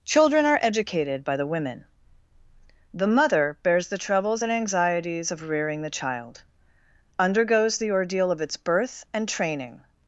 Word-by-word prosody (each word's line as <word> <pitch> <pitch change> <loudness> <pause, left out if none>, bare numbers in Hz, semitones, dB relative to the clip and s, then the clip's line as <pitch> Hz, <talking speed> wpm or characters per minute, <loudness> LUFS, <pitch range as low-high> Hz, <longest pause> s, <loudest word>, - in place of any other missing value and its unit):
Children 305 0 +5
are 295 0 +5
educated 170 -12 -1
by 140 -1 -2
the 140 - -2
women. 150 -5 -5 1.1
The 190 - -2
mother 200 - +3
bears 175 -1 +2
the 200 - -5
troubles 210 +4 0
and 230 - -1
anxieties 175 -6 0
of 160 -3 -8
rearing 150 0 -2
the 155 - -6
child; 125 -5 -6 0.8
undergoes 220 +3 +3
the 220 -2 -2
ordeal 190 -1 0
of 170 - -2
its 155 -2 -4
birth 185 +10 -2
and 220 0 -2
training. 150 - -4
180 Hz, 150 wpm, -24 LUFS, 155-220 Hz, 1.1 s, Children